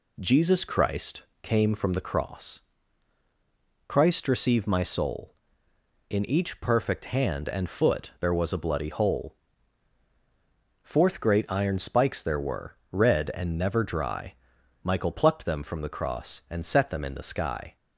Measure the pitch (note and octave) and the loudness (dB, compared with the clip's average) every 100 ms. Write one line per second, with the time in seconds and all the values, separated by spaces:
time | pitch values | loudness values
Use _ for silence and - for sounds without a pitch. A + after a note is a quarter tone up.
0 | _ - F2+ C3+ E3 F#3 - - C#2+ C#2+ | _ -8 2 4 4 2 2 0 2 0
1 | - - _ _ - A2 G#2+ G#2+ F#2 F2+ | -4 -6 _ _ 0 4 4 2 0 -2
2 | - E2+ - - - - _ _ _ _ | 0 -2 -2 -8 -10 -10 _ _ _ _
3 | _ _ _ _ _ _ _ _ _ C#3 | _ _ _ _ _ _ _ _ _ 4
4 | E3+ - - B2 - A#2+ G2+ F#2 F2 - | 4 4 0 2 4 2 2 0 0 -2
5 | D2 - - _ _ _ _ _ _ _ | -2 -4 -12 _ _ _ _ _ _ _
6 | _ G2+ G2+ D3+ F3 - - A#2 - F#2 | _ -2 0 0 0 -6 0 2 2 -4
7 | - B2+ A#2+ D2 D2 F#2+ F#2 - D#3 D2 | -2 -2 0 -2 -4 -4 -4 2 2 2
8 | - _ F2 E2+ E2+ E2 E2 D2 D2+ - | -6 _ 0 0 0 -2 -2 -2 -4 0
9 | G#2 C#2+ - _ _ _ _ _ _ _ | 0 0 -6 _ _ _ _ _ _ _
10 | _ _ _ _ _ _ _ _ - D3 | _ _ _ _ _ _ _ _ -2 2
11 | F3+ - A2+ G#2 - F#2+ G2 F#2+ - A#2+ | 2 2 2 2 2 -2 0 -2 0 2
12 | C3+ - - D2+ C#2+ G#1 G1+ _ _ F#2 | 2 -2 -4 -2 -2 -6 -10 _ _ 2
13 | A#2+ E2 C#2+ - F2+ E2 F#2 F#2 A2 E2 | 4 4 0 -4 -4 0 0 0 0 -2
14 | C2 G1+ - _ _ _ _ _ F#2 F#2+ | -2 -6 -10 _ _ _ _ _ -2 0
15 | F2 - D#3 - - D2+ C#2+ D#2+ D2+ - | 0 4 4 4 -4 -4 -4 -6 -6 -4
16 | C#2 A#1+ - - _ E2+ E2 C#3 C3 D#2+ | -4 -4 -8 -12 _ -6 2 2 2 -4
17 | C#2+ C2+ - - D#2 A1 G1+ _ _ | -6 -6 -6 -2 -4 -4 -10 _ _